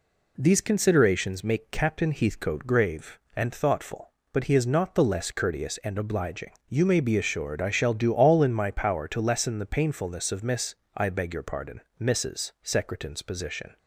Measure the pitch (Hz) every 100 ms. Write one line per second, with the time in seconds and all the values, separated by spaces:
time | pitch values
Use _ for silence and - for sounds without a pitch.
0 | _ _ _ - 139 196 - 208 - 170
1 | 107 92 98 92 107 113 _ - 156 -
2 | 160 147 110 - 82 76 - 123 101 78
3 | - - _ - 117 - 147 110 - -
4 | - _ _ 139 - 139 120 151 185 -
5 | 127 92 - - 101 76 73 - 107 98
6 | 107 104 87 - - _ _ 135 185 180
7 | 123 107 - 85 71 78 92 - 123 110
8 | 117 113 139 165 139 113 101 - 107 85
9 | 78 120 113 117 - 107 101 - 156 -
10 | 92 87 - 95 117 120 - - _ -
11 | 101 92 87 82 - 71 69 - _ _
12 | 113 117 - - - _ - 110 - -
13 | 73 76 - 90 78 - - _